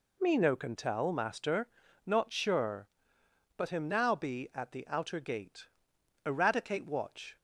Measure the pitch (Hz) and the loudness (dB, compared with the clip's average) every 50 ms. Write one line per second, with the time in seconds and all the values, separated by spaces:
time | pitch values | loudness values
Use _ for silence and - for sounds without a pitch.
0 | _ _ _ _ 381 359 320 262 175 151 131 - - 120 113 - - 131 107 110 | _ _ _ _ 2 4 6 6 6 6 4 2 -2 -6 -6 -4 -2 -2 0 2
1 | 131 180 180 120 113 110 104 - - 151 160 202 240 _ _ _ _ - _ _ | 0 0 0 0 -2 -4 -6 -4 -2 0 0 0 -2 _ _ _ _ -20 _ _
2 | _ 180 202 226 - - - - - 214 185 151 117 107 104 98 104 _ _ _ | _ 2 2 2 2 0 -4 -2 0 2 2 2 2 0 -2 -6 -10 _ _ _
3 | _ _ _ _ _ _ _ _ _ _ _ - 180 165 180 170 151 151 196 220 | _ _ _ _ _ _ _ _ _ _ _ -6 -4 -2 -2 -4 -2 0 2 2
4 | 240 247 214 147 - 143 127 123 139 - - 131 123 - - 131 - - 147 156 | 4 2 2 2 0 -4 -4 -4 -6 -6 -6 -8 -8 -6 -8 -12 -8 -4 -4 -4
5 | 165 - - 165 135 - 123 107 98 92 _ - - _ _ _ _ _ _ _ | -2 -4 -6 -6 -4 -4 -4 -4 -6 -10 _ -20 -20 _ _ _ _ _ _ _
6 | _ _ _ _ _ 156 139 139 175 208 226 240 - - 208 190 - 151 147 135 | _ _ _ _ _ -2 2 4 4 4 4 2 -2 -2 -4 -4 -2 -4 -4 -4
7 | 101 - _ - - - - _ | -4 -4 _ -16 -16 -16 -16 _